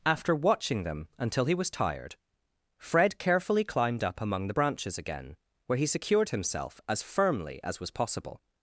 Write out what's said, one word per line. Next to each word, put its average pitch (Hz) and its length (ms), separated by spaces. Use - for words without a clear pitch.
After 160 280
watching 147 500
them 78 260
until 120 260
he 151 80
was 180 160
tired, 73 460
Fred 180 400
carefully 185 440
climbed 120 400
up 92 160
among 98 280
the 101 80
branches 143 440
again, 73 380
where 127 120
he 151 80
secured 208 420
himself 82 580
as 107 160
firmly 104 600
as - 180
was 87 100
possible. - 500